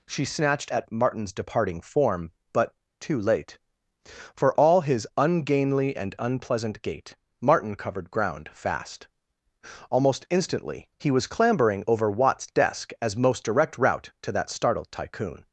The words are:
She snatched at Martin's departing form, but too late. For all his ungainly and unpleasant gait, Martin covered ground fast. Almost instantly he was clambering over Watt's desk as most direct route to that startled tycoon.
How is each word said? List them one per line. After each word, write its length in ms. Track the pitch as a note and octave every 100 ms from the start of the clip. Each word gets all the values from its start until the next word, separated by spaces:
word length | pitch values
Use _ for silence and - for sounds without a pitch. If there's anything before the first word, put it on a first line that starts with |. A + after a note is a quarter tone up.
| _
She 180 | -
snatched 460 | C3+ - D3 C#3+ -
at 220 | A#2+ -
Martin's 420 | A2+ A#2+ G#2+ G2+
departing 480 | - G2+ B2+ G2+ E2+
form, 500 | - D3+ C3 F2+ E2+ _ _
but 220 | A#2+ A#2 _ _ _
too 220 | - C#3
late. 380 | G2+ F#2 C#2+ - _ _ _ _ - - -
For 200 | - C#3
all 260 | - D3+ F3+
his 260 | C#3+ A#2+ A2 -
ungainly 800 | D3 F3 C#3+ C#3 C#3 C#3 C3+
and 200 | - G2 -
unpleasant 640 | A#2+ B2+ - A#2+ A2+ G2+
gait, 320 | G#2 D2+ - - _ _
Martin 340 | B2 D#3+ G#2+
covered 360 | G2+ - F#2+ F2
ground 380 | A2 G2+ D2+ D#2
fast. 540 | - G2 D2 A#1+ - - _ _ _ _ _ - - -
Almost 340 | B2+ C#3 C3 -
instantly 580 | F3+ - B2+ D2 C2 - _
he 120 | D3+
was 160 | C3 -
clambering 580 | - A#3 G3 A2+ G2 G2+
over 240 | A2+ A2
Watt's 360 | G2+ C3 - -
desk 460 | - G2 - - -
as 160 | A#2 G#2
most 280 | B2+ A#2+
direct 320 | - A2 D#3 -
route 340 | B2 D2+ - _
to 100 | -
that 160 | G2+ D#2+
startled 420 | - C3 F2+ D2
tycoon. 540 | - D2 - F#2+ - _